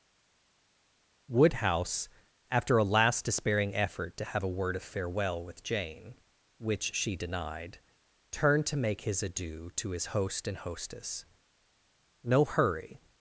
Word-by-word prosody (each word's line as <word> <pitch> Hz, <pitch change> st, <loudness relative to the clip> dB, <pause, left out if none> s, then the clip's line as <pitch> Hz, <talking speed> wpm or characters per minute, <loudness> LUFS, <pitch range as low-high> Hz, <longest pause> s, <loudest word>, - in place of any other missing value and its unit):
Woodhouse, -, -, +4 dB, 0.4 s
after 120 Hz, 0 st, +4 dB
a 110 Hz, -, +6 dB
last 110 Hz, +4 st, +5 dB
despairing 105 Hz, -2 st, +1 dB
effort 105 Hz, -2 st, -2 dB
to -, -, -4 dB
have 105 Hz, -, -3 dB
a 95 Hz, -, -2 dB
word 95 Hz, 0 st, -2 dB
of -, -, -5 dB
farewell 90 Hz, -2 st, -3 dB
with 85 Hz, -, -14 dB
Jane, 95 Hz, -9 st, -5 dB, 0.4 s
which 110 Hz, -4 st, -2 dB
she 105 Hz, -5 st, 0 dB
denied, 85 Hz, -2 st, -7 dB, 0.5 s
turned 150 Hz, 0 st, +4 dB
to 150 Hz, -, 0 dB
make 110 Hz, -6 st, -1 dB
his 105 Hz, -2 st, -1 dB
adieu 85 Hz, -4 st, -6 dB
to 100 Hz, -, -1 dB
his 90 Hz, -2 st, -3 dB
host 95 Hz, -3 st, -2 dB
and -, -, -4 dB
hostess. -, -, -7 dB, 1.0 s
"No 130 Hz, +5 st, +6 dB
hurry -, -, 0 dB
100 Hz, 130 wpm, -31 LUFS, 90-110 Hz, 1.0 s, a